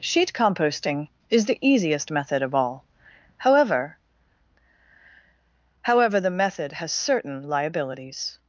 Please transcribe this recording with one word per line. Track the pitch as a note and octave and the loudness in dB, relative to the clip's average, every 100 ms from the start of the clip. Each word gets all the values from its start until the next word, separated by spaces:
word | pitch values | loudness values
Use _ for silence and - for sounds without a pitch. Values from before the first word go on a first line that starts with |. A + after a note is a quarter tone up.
Sheet | - E4 F4+ | 0 0 0
composting | - A3 F3 D3+ - - C#3+ D3+ _ _ | 2 0 2 -2 0 -4 -4 -8 _ _
is | A3+ | 2
the | G#3+ - | 2 0
easiest | C4+ C4 E3+ D3 - | 4 4 2 -2 -2
method | D3+ C#3 C#3 | -4 0 -2
of | C3 C3+ | 0 0
all. | B2+ C3+ _ _ - - _ _ | 0 -4 _ _ -20 -20 _ _
However | B3+ C#4 C4 C3+ C#3+ - _ _ _ _ _ _ _ _ _ _ - - _ _ _ _ _ _ | 4 4 4 0 -4 -12 _ _ _ _ _ _ _ _ _ _ -20 -20 _ _ _ _ _ _
However, | - A#3+ A#3 G3+ | 0 2 4 2
the | F#3 | 0
method | F3+ G3 - C#3+ | 0 -2 -2 -8
has | - E3 | -8 -8
certain | - - C4 - C3+ C#3+ | -6 -2 -2 -2 -10 -4
liabilities. | C#3+ D3+ E3 C3+ C3 C3 C3+ - - | -2 -2 -4 -6 -8 -14 -12 -12 -12